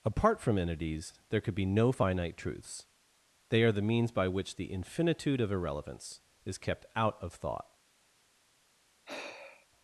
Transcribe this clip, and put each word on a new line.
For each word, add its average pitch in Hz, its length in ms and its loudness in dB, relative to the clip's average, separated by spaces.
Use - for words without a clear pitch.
Apart - 360 2
from 110 180 2
entities 80 600 -2
there 107 120 2
could 107 120 -4
be 95 120 0
no 110 260 4
finite 92 480 0
truths; - 500 -10
they 113 140 6
are 117 100 6
the 101 80 0
means 117 320 2
by 95 160 2
which 92 260 -2
the - 160 -8
infinitude 143 720 0
of 101 100 2
irrelevance 73 720 -4
is 95 120 -6
kept - 280 -4
out 110 260 0
of 87 120 -8
thought. 52 360 -6